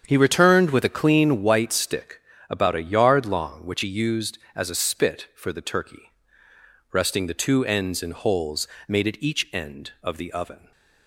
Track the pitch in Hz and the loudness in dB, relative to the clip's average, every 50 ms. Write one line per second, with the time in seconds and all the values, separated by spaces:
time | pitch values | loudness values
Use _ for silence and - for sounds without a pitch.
0 | - - 139 135 135 131 - - 175 180 185 185 185 160 135 123 - - - - | 0 2 4 4 4 4 6 6 6 8 8 6 6 4 2 2 2 0 -2 2
1 | - 156 151 156 156 151 139 101 98 107 110 110 117 117 - - - - - 67 | 2 4 4 6 4 4 2 2 2 2 2 2 2 -2 -4 -4 -4 -4 -6 -8
2 | - - - - _ _ - - - _ - 87 101 90 82 82 82 82 101 110 | -8 -14 -20 -20 _ _ -20 -20 -12 _ -4 0 0 0 0 -2 -4 0 2 4
3 | 117 127 139 143 120 104 98 87 78 76 73 78 80 87 90 - - 98 95 107 | 4 6 4 2 0 -2 -4 -4 -4 -6 -10 -14 -10 -8 -6 -6 -6 -4 -2 -2
4 | 113 113 113 113 107 - - _ _ _ _ - 92 87 85 - - - - _ | -2 -2 -2 -2 -4 -6 -10 _ _ _ _ -6 -6 -4 -4 -4 -2 -4 0 _
5 | - 95 - - - _ _ - - 95 80 82 - - - 95 - - - - | 0 0 0 -6 -18 _ _ -10 -8 -8 -8 -8 -10 -6 -6 -6 -6 -8 -18 -20
6 | - _ _ _ _ _ _ _ _ _ - - - _ _ _ _ _ - 92 | -20 _ _ _ _ _ _ _ _ _ -20 -20 -20 _ _ _ _ _ -2 0
7 | 90 - - 101 92 82 82 - - - 135 131 123 104 104 101 95 92 87 - | 0 0 -2 -2 -4 -4 -6 -4 0 0 0 0 2 0 -2 -2 -2 -4 -6 -6
8 | 90 85 82 - - 113 98 90 80 76 76 73 - - - - - - 104 104 | -8 -8 -10 -4 -2 -2 0 0 -2 -6 -6 -8 -10 -10 -12 -20 -8 -2 0 0
9 | 101 110 104 - 147 147 156 - - _ - 92 80 73 69 69 69 - - _ | 0 0 -4 -4 -6 -6 -4 -4 -6 _ -6 -8 -8 -8 -14 -16 -18 -18 -20 _
10 | - 90 82 78 87 87 - 87 87 - - - - _ _ _ _ _ _ _ | -8 -8 -8 -6 -10 -8 -6 -8 -8 -8 -12 -20 -20 _ _ _ _ _ _ _
11 | _ | _